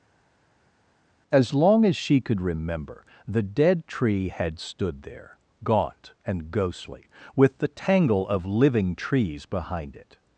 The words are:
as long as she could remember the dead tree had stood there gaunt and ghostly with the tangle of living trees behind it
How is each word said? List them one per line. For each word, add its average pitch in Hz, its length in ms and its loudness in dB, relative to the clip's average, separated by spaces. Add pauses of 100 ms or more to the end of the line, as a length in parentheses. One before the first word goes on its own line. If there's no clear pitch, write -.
(1300)
as 139 220 4
long 202 320 6
as 196 120 2
she 139 240 2
could 101 200 -2
remember 82 640 -6 (220)
the 107 160 -2
dead 151 440 0
tree 101 420 -2
had 82 300 -6
stood 76 440 -8
there - 360 -18 (240)
gaunt 104 500 -2 (120)
and 82 260 -6
ghostly 87 540 -6 (300)
with 135 220 4
the 147 100 -2
tangle 135 640 0
of 98 160 -2
living 104 500 2
trees 87 500 -2
behind 80 520 -8
it - 220 -20 (200)